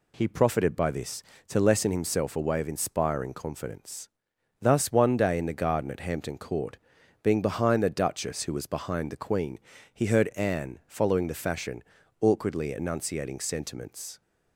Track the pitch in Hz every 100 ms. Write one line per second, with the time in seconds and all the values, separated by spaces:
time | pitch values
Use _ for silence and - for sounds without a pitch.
0 | _ - 110 - 120 - 90 - 80 67
1 | 60 - - - _ 107 101 107 104 92
2 | 82 90 71 80 78 80 76 76 - -
3 | 78 73 65 65 80 73 60 50 - -
4 | - _ _ _ _ _ 113 143 - 117
5 | 120 123 101 85 82 76 82 80 69 64
6 | 87 82 73 71 - 85 60 - _ _
7 | _ _ 107 107 98 90 117 117 98 78
8 | 90 - - - - 71 - 80 - 87
9 | 78 78 - 101 78 62 _ - - _
10 | 107 110 101 - 101 85 67 58 _ -
11 | 104 92 85 78 92 82 - 60 _ _
12 | _ _ 110 104 104 80 73 67 85 82
13 | - 80 67 65 - 80 76 62 57 -
14 | - - _ _ _